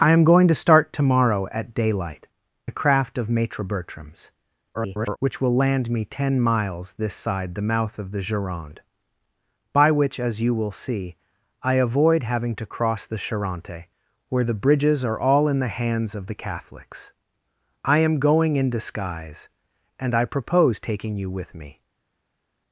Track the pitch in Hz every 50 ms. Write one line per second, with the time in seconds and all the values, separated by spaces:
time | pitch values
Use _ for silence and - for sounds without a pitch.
0 | 156 156 165 165 160 160 170 180 180 170 160 - - - 160 156 156 _ - -
1 | 143 135 127 127 127 120 107 98 98 - - 113 107 - 113 - 110 110 104 95
2 | 87 82 73 - - _ _ _ _ _ _ _ _ - - - - 147 139 135
3 | 131 - _ 131 113 104 120 117 117 110 - - 101 92 104 92 85 - - 80
4 | 78 76 73 - - - _ _ _ _ _ _ _ _ _ - 110 98 95 104
5 | 110 104 98 _ 135 131 - - 135 123 120 127 135 135 135 135 123 117 120 113
6 | 107 _ - - 135 139 135 131 120 117 113 110 104 98 87 87 90 - - -
7 | 107 107 - - - 113 98 95 92 90 87 101 101 107 113 113 113 104 - -
8 | 101 95 101 101 92 101 110 104 101 92 90 85 80 73 78 - _ _ _ _
9 | _ _ _ _ _ _ _ _ _ _ _ _ _ _ _ 143 147 156 156 147
10 | 143 139 - - 123 123 110 107 117 120 120 110 110 104 98 - - - 120 101
11 | 92 90 - _ _ _ _ _ _ _ _ _ - 127 131 131 127 117 117 139
12 | 151 160 165 160 120 110 123 117 117 120 110 - 113 - - - 120 113 113 104
13 | - - 113 101 - - 113 104 104 95 90 87 - - 87 82 85 _ _ _
14 | _ _ _ _ _ _ 127 127 123 117 113 101 110 135 151 143 139 151 151 135
15 | 127 113 110 - - 131 139 143 151 151 139 135 131 117 98 113 120 117 117 113
16 | 113 104 - 104 95 101 107 - - 104 87 82 - - - 65 - _ - -
17 | - - _ _ _ _ _ _ _ _ _ _ _ _ _ _ - 139 147 156
18 | 160 160 156 143 123 143 156 160 160 160 147 139 135 131 117 113 - - _ -
19 | 98 92 85 82 80 80 76 - - _ _ _ _ _ _ _ _ _ _ -
20 | 131 123 117 117 120 - - 139 123 - 175 180 165 135 107 - - - 107 101
21 | - 110 107 101 98 92 92 95 85 _ - 82 76 71 67 _ _ _ _ _
22 | _ _ _ _ _ _ _ _ _ _ _ _ _ _